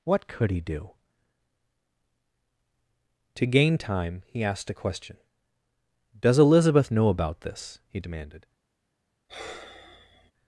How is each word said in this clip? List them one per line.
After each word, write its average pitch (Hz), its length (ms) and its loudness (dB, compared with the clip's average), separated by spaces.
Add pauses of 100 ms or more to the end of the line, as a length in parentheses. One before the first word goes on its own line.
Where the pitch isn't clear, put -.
What 190 240 -2
could 107 240 -2
he 90 100 -2
do? 78 300 -10 (2500)
To - 100 -2
gain 139 320 2
time 90 480 -4
he 113 180 -6
asked 101 280 -6
a - 100 -12
question. - 360 -8 (1000)
"Does 123 200 4
Elizabeth 151 500 6
know 110 200 4
about 82 320 -2
this?" - 480 -14
he 101 100 -10
demanded. 78 480 -14 (2000)